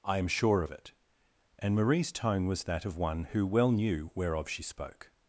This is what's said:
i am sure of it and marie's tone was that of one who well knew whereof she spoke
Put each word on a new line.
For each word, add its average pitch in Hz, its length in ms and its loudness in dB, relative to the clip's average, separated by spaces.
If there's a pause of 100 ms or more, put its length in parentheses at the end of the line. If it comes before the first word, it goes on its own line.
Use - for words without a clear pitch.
i 98 140 0
am 92 100 0
sure 101 360 4
of 73 100 -4
it - 220 -16 (640)
and 101 180 0
marie's 135 340 2
tone 98 360 0
was 95 180 -2
that 85 220 -4
of 87 100 -6
one 82 300 -2 (100)
who 101 100 2
well 117 240 4
knew 104 440 0
whereof 80 340 -2
she - 140 -8
spoke - 500 -14 (160)